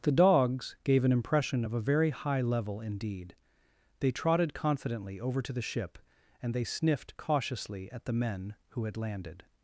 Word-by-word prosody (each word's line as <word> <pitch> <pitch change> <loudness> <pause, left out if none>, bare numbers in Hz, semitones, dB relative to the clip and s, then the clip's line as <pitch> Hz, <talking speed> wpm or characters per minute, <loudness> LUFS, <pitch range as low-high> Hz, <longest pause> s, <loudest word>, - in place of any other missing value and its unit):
The 150 - +4
dogs 135 -6 +6
gave 135 -2 +5
an 130 - +6
impression 130 +1 +2
of 115 0 -4
a 120 - +1
very 150 +7 +3
high 140 -1 -1
level 120 -4 -1
indeed. 100 -4 -6 0.7
They 135 -2 +3
trotted 165 +3 +2
confidently 115 - -2
over 130 +2 -1
to 135 - -6
the 125 -1 -3
ship, - - -4 0.4
and 120 -1 -2
they 125 -1 0
sniffed 155 +3 -1
cautiously 120 -8 -2
at 125 - -11
the 120 - -2
men 105 -4 -2 0.2
who 115 -3 -4
had 110 - -6
landed. 95 -6 -7
120 Hz, 175 wpm, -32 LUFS, 105-140 Hz, 0.7 s, dogs